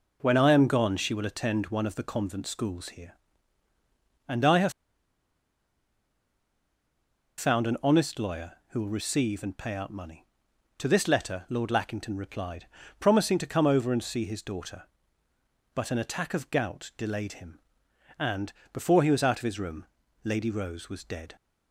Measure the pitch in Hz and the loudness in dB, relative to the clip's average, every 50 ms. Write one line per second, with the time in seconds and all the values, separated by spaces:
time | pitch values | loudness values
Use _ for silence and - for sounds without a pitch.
0 | _ _ _ _ - 127 123 131 131 147 151 143 139 123 135 123 113 101 95 92 | _ _ _ _ 2 4 6 6 8 8 8 8 8 6 4 2 2 2 0 -2
1 | - - 117 104 104 101 - - - 117 107 107 98 - 110 107 107 107 - - | -2 -2 -2 -2 -4 -6 -6 -4 -2 0 0 0 -2 -2 -2 -2 -2 -2 -4 -6
2 | - - - 120 104 95 95 98 - - - - 117 104 90 87 - - - - | -10 -4 -4 -4 -4 -2 -4 -8 -8 -8 -6 -6 -6 -6 -6 -8 -12 -14 -14 -16
3 | 87 85 _ _ _ _ _ _ _ _ _ _ _ _ _ _ _ _ _ _ | -18 -18 _ _ _ _ _ _ _ _ _ _ _ _ _ _ _ _ _ _
4 | _ _ _ _ _ - 127 120 127 147 170 180 196 175 - _ _ _ _ _ | _ _ _ _ _ -6 -2 2 4 4 4 4 2 0 -2 _ _ _ _ _
5 | _ _ _ _ _ _ _ _ _ _ _ _ _ _ _ _ _ _ _ _ | _ _ _ _ _ _ _ _ _ _ _ _ _ _ _ _ _ _ _ _
6 | _ _ _ _ _ _ _ _ _ _ _ _ _ _ _ _ _ _ _ _ | _ _ _ _ _ _ _ _ _ _ _ _ _ _ _ _ _ _ _ _
7 | _ _ _ _ _ _ _ - - 147 120 117 117 117 123 - - 139 151 165 | _ _ _ _ _ _ _ -4 0 2 2 2 2 0 -2 0 2 4 4 4
8 | 151 - - - 107 95 85 80 82 82 - _ _ _ - 120 107 101 107 104 | 4 2 -4 -6 -4 -4 -6 -8 -10 -14 -16 _ _ _ -6 -4 -4 -2 -4 -6
9 | - - - 151 127 110 104 98 - 101 92 - - 120 101 98 98 - 101 98 | -4 -2 -2 0 0 0 -2 -4 -6 -10 -10 -8 -8 -8 -6 -6 -8 -8 -10 -12
10 | 87 80 80 - _ _ _ _ _ _ _ _ _ _ _ - - 135 175 196 | -12 -14 -16 -20 _ _ _ _ _ _ _ _ _ _ _ -6 0 2 2 2
11 | - - 151 120 - - 95 92 90 _ 120 120 117 110 117 110 95 - - 104 | 2 2 0 0 0 -6 -10 -10 -8 _ -4 -4 -2 0 0 -2 -2 -2 -8 -8
12 | - - 101 98 98 - - 117 92 87 85 87 - _ _ - - - _ _ | -6 -6 -6 -8 -8 -8 -8 -8 -8 -8 -10 -12 -16 _ _ -20 -20 -20 _ _
13 | - 202 220 220 185 - 196 170 160 139 - 165 156 143 139 135 117 127 127 117 | 4 6 6 6 4 4 0 0 0 0 2 4 4 6 4 4 4 2 0 -2
14 | - - - 123 110 92 110 104 - - 101 90 - - - - - _ _ _ | -2 -4 -4 -4 -4 -4 -6 -10 -8 -8 -8 -8 -10 -12 -16 -16 -20 _ _ _
15 | _ _ _ _ _ _ _ _ _ _ _ _ _ _ _ 131 113 - 131 120 | _ _ _ _ _ _ _ _ _ _ _ _ _ _ _ -6 -4 -2 -2 -2
16 | 107 - - - 170 - - 147 135 _ - 143 117 92 85 - - - _ - | -2 -4 -4 -6 -4 -4 -4 -6 -4 _ -2 -2 -2 -2 -8 -14 -18 -18 _ -8
17 | 113 107 107 107 104 98 - - 92 82 80 - _ _ _ _ _ _ _ _ | -6 -4 -4 -4 -6 -8 -10 -12 -16 -18 -18 -20 _ _ _ _ _ _ _ _
18 | _ _ - - 156 120 101 95 101 - - _ _ _ - - - - 175 180 | _ _ -10 -6 -4 -4 -2 -4 -6 -8 -10 _ _ _ -12 -6 2 6 6 6
19 | 147 151 147 123 139 127 117 - - 117 101 104 98 85 80 78 - _ _ _ | 8 6 4 4 4 2 2 2 -2 -4 -4 -4 -6 -6 -6 -10 -14 _ _ _
20 | _ _ _ _ _ 110 107 110 104 113 101 107 98 87 85 82 - - 98 90 | _ _ _ _ _ -2 -2 0 -2 -2 -2 -2 -6 -6 -8 -12 -10 -12 -12 -12
21 | - _ 92 82 80 - - _ _ _ _ _ _ _ | -10 _ -12 -12 -12 -16 -20 _ _ _ _ _ _ _